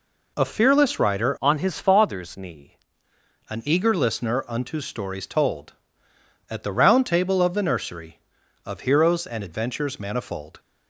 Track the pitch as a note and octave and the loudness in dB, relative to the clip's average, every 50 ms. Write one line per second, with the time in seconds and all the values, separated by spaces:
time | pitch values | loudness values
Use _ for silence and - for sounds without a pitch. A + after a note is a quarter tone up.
0 | _ _ _ _ _ _ _ - C#3 - - - A3 C4 C#4 C#4+ C#4+ - - - | _ _ _ _ _ _ _ -2 -2 -2 2 2 4 4 6 4 4 2 2 0
1 | B2 G#2 G2 G2 A2 C3 C3 - C3 C#3 D#3 C#3+ E3+ F#3+ - - - G3 F#3+ G3+ | 2 2 2 2 0 0 0 2 2 2 2 2 -2 -4 -4 0 2 4 6 6
2 | G#3+ D#3 G#2+ F#2 F2 E2 - G2 F#2+ F2+ E2 D2 C#2 - _ _ _ _ _ _ | 4 2 0 -8 -8 -10 -10 -10 -10 -10 -12 -14 -20 -20 _ _ _ _ _ _
3 | _ _ _ _ _ _ _ _ _ - A2 A2+ A2+ D3 D#3 F#3 F#3+ A3+ G#3+ F3 | _ _ _ _ _ _ _ _ _ -8 -8 -6 0 0 0 2 2 2 2 2
4 | C3+ A2+ - - B2 A2+ A#2 C3 - - A#2 A#2+ B2+ - - D#3 - - - - | 2 0 0 0 -2 0 0 -2 -2 -2 -4 -4 -4 -4 -6 -6 -6 -6 -8 -6
5 | G2+ F#2+ F#2+ F#2+ - - - D#3 D3 B2 E2+ D2 C#2+ - _ _ _ _ _ _ | -6 -6 -6 -8 -8 -4 0 0 0 0 -2 -4 -10 -18 _ _ _ _ _ _
6 | _ _ _ _ _ _ _ _ _ _ A2 A2 - G#2 F#2+ A2 C#3 F3 A#3 C4 | _ _ _ _ _ _ _ _ _ _ -10 -6 -4 -4 2 4 6 6 6 4
7 | B3+ - E3+ F3 F#3 F3+ F#3+ F#3 F3+ F3+ F3 G#3 G3 E3 B2+ A2 - - F#2 E2+ | 2 2 0 0 0 0 2 2 2 0 0 -2 0 0 -2 -2 -2 -8 -10 -12
8 | E2 E2 - _ _ _ _ _ _ _ _ _ _ G2+ G2+ - - B2+ C#3 D3 | -12 -14 -18 _ _ _ _ _ _ _ _ _ _ -10 -10 -4 0 2 2 4
9 | D#3+ E3+ F3 E3 - - A#2 A2 G2+ E2+ E2 A2 A2+ B2+ - - D3 C#3+ - - | 4 2 2 -2 -4 -6 -6 -6 -6 -6 -4 -4 -4 -4 -2 -4 -4 -6 -4 -6
10 | G#2 G2+ G#2+ A#2+ - - F#2+ D#2 D2 D#2 - - _ _ _ _ _ | -8 -4 -4 -6 -4 -4 -8 -8 -8 -12 -18 -20 _ _ _ _ _